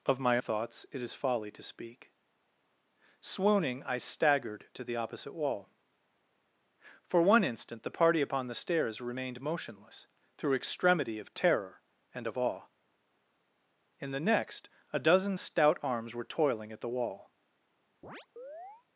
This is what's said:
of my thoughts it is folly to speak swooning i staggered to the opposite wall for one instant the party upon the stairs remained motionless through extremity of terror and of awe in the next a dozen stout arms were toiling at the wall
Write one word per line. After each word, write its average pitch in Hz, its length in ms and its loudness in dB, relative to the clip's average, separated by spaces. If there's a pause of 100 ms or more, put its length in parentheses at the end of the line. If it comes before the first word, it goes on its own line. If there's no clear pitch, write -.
of 131 120 2
my 123 200 2
thoughts 117 540 -4
it 131 100 -8
is 117 120 -6
folly 113 380 -2
to 104 120 -16
speak - 480 -14 (1080)
swooning 185 640 2
i 127 120 -2
staggered 123 760 0
to 127 100 -12
the 117 140 -4
opposite 113 360 -6
wall 135 360 -4 (1300)
for - 200 2
one 196 240 6
instant 117 380 -6
the - 80 -4
party 165 300 4
upon 131 260 -2
the 123 80 -6
stairs 139 440 0
remained 123 420 -6
motionless 139 680 -8 (300)
through 139 180 2
extremity 131 640 2
of 104 160 -12
terror 110 480 0 (320)
and 120 140 -6
of 110 100 -4
awe 110 260 -2 (1400)
in 139 120 -8
the 135 80 -4
next 170 500 -2 (220)
a 151 80 -2
dozen 185 380 4
stout 156 480 4
arms 117 320 -2
were 120 100 -4
toiling 110 480 0
at 107 80 -12
the 120 80 -4
wall 117 420 -4 (1700)